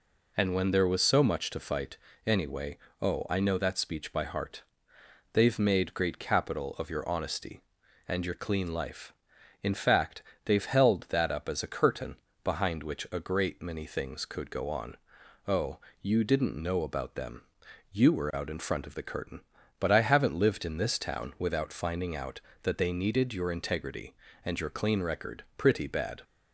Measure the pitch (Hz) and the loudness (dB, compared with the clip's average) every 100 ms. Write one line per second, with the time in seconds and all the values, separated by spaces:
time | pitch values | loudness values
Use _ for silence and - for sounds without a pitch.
0 | _ _ _ - 95 92 95 95 92 92 | _ _ _ -2 0 2 2 4 4 2
1 | - 139 131 82 - 82 - 71 69 - | 4 4 4 2 -4 -8 -4 -4 -4 -10
2 | - - - 104 73 69 71 - - _ | -20 -8 0 0 0 -4 -6 -8 -18 _
3 | 104 80 - 90 101 95 95 95 - 80 | -2 0 -2 0 2 2 0 -2 -6 -6
4 | - 78 80 76 - - _ _ _ - | -4 -6 -4 -6 -6 -12 _ _ _ -20
5 | - - _ 107 117 110 104 95 87 - | -20 -20 _ 4 4 4 2 4 2 -2
6 | 90 - - 101 - 76 69 - 95 78 | -2 -2 0 0 2 -4 -4 -6 -4 -4
7 | - 85 71 - - - _ _ _ _ | -2 -2 -2 -8 -10 -16 _ _ _ _
8 | - 90 87 85 - 98 87 82 76 - | -4 -4 -2 -6 -2 -2 0 -2 -4 -8
9 | - _ _ _ - _ 104 98 - 104 | -18 _ _ _ -20 _ -2 0 4 4
10 | 78 - - _ - 104 - 135 127 90 | 2 -8 -20 _ 2 2 4 6 6 4
11 | - 85 82 73 - 76 - - 139 - | 0 0 0 -2 -4 -6 -6 2 2 2
12 | 65 69 _ _ - 82 95 82 76 73 | -10 -10 _ _ -2 0 0 -2 -6 -8
13 | - 87 78 95 92 - 87 80 76 - | -6 -6 0 0 0 -2 -8 -6 -4 -4
14 | 67 65 - - 76 67 69 71 55 - | -6 -8 -8 -8 -6 -4 -4 -4 -6 -14
15 | _ - - - - 95 71 71 - _ | _ -20 -20 -12 -2 0 0 -8 -18 _
16 | 95 110 110 135 117 62 82 92 76 69 | 0 0 4 2 2 -2 -2 -2 -2 -4
17 | 65 - 62 58 _ _ - - _ 98 | -4 -6 -8 -10 _ _ -20 -20 _ 4
18 | 135 135 73 69 73 80 - 76 67 - | 6 6 -2 -4 -6 -8 -4 -4 -4 -10
19 | - - - - _ _ _ _ 92 107 | -6 -8 -8 -14 _ _ _ _ 6 6
20 | 110 143 127 78 107 - 85 80 110 - | 6 4 4 4 2 2 -4 -2 -2 -2
21 | - - 64 - 87 82 78 - 85 85 | -4 -4 -8 -4 -2 -2 -4 -4 -2 -2
22 | 90 78 67 - - - - 78 90 87 | -2 -4 -6 -10 -20 -4 -4 0 0 2
23 | 98 123 127 104 87 85 - 85 69 55 | 2 2 0 0 -2 -2 -2 -4 -4 -8
24 | 52 _ - - - 85 78 - 107 104 | -12 _ -20 -8 -4 -4 -4 -2 0 2
25 | 87 78 - 57 - - 139 - 71 78 | 0 -4 -6 -12 -16 4 4 4 -2 -2
26 | 67 - - _ _ | -4 -8 -16 _ _